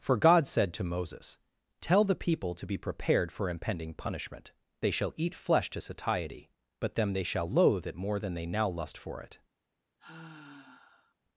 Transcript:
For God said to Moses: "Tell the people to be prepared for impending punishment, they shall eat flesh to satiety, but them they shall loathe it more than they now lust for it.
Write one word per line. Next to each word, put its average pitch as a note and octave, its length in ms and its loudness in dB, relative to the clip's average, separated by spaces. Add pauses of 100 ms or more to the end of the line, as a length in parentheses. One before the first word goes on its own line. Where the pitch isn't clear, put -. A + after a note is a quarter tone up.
For B2+ 160 2
God D#3+ 300 6
said G2+ 260 2
to - 100 -4
Moses: F2 540 -4 (420)
"Tell G3 240 4
the F#3+ 120 2
people G2 400 -2
to - 100 -8
be G2 100 -2
prepared F#2 560 0
for F#2 200 -2
impending E2+ 420 -4
punishment, - 580 -8 (280)
they G#2+ 100 2
shall - 260 0
eat E3+ 200 -2
flesh C3+ 340 2
to - 120 -6
satiety, F2 720 -4 (300)
but A2+ 160 -2
them G#2 160 2
they F#2+ 120 0
shall F2 260 -2
loathe A#2 360 4
it D#2+ 120 -6
more G2+ 200 -2
than G2 160 -2
they E2+ 120 -4
now G2+ 240 0
lust E2+ 280 -6
for - 240 -8
it. - 180 -16 (2000)